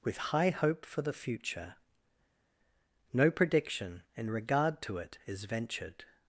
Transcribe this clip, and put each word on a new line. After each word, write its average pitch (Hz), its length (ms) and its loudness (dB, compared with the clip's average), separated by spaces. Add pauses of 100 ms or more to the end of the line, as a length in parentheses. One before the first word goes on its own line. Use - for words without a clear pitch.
With - 280 -2
high 165 180 4
hope 160 340 0
for - 200 -4
the 147 100 -2
future, - 640 -6 (1400)
no 139 180 8
prediction 143 720 2 (140)
in 110 140 -4
regard 139 520 2
to 92 160 -6
it - 280 -10
is 101 180 -6
ventured. 113 640 -6 (220)